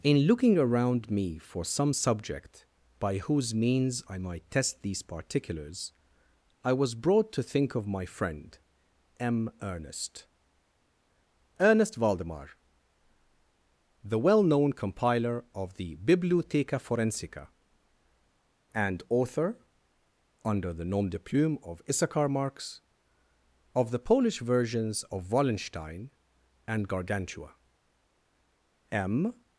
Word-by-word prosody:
In 145 Hz, 0 st, +6 dB
looking 230 Hz, 0 st, +6 dB
around 120 Hz, -4 st, +2 dB
me 95 Hz, -6 st, -1 dB
for 85 Hz, +2 st, -9 dB
some 145 Hz, -, +1 dB
subject 115 Hz, -5 st, -2 dB, 0.3 s
by 100 Hz, -2 st, -1 dB
whose 130 Hz, 0 st, 0 dB
means 125 Hz, +2 st, +2 dB
I 95 Hz, -1 st, -9 dB
might 90 Hz, -1 st, -9 dB
test 135 Hz, +1 st, 0 dB
these 95 Hz, -2 st, -4 dB
particulars, 85 Hz, +2 st, -7 dB, 0.7 s
I 125 Hz, -, +2 dB
was 130 Hz, -2 st, +2 dB
brought 200 Hz, -, +3 dB
to 135 Hz, -, 0 dB
think 140 Hz, +1 st, 0 dB
of 110 Hz, -4 st, -2 dB
my 95 Hz, -3 st, -4 dB
friend, 80 Hz, -4 st, -7 dB, 0.6 s
M. 120 Hz, -2 st, -1 dB
Ernest 85 Hz, -7 st, -8 dB, 1.3 s
Ernest 220 Hz, +1 st, +6 dB
Valdemar, 85 Hz, -9 st, -1 dB, 1.5 s
the 110 Hz, +2 st, -2 dB
well 205 Hz, -, +7 dB
known 145 Hz, -5 st, +5 dB
compiler 120 Hz, +2 st, 0 dB
of 95 Hz, -1 st, -8 dB
the 85 Hz, -6 st, -9 dB
"Bibliotheca 165 Hz, -, +3 dB
Forensica," 115 Hz, -1 st, -3 dB, 1.3 s
and 100 Hz, -5 st, -1 dB
author 130 Hz, -, +1 dB, 0.9 s
(under 95 Hz, -5 st, -1 dB
the 85 Hz, 0 st, -8 dB
nom 100 Hz, +1 st, 0 dB
de 85 Hz, -, -6 dB
plume 150 Hz, +2 st, +1 dB
of 85 Hz, 0 st, -13 dB
Issachar 150 Hz, 0 st, +2 dB
Marx) 135 Hz, 0 st, -4 dB, 1.0 s
of 125 Hz, -2 st, +2 dB
the 125 Hz, -1 st, -2 dB
Polish 230 Hz, -, +3 dB
versions 115 Hz, -3 st, 0 dB
of 95 Hz, -1 st, -7 dB
"Wallenstein" 105 Hz, -, -1 dB, 0.6 s
and 105 Hz, -3 st, -2 dB
"Gargantua." 95 Hz, 0 st, -5 dB, 1.4 s
M. 115 Hz, -, 0 dB
115 Hz, 110 wpm, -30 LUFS, 95-140 Hz, 1.5 s, well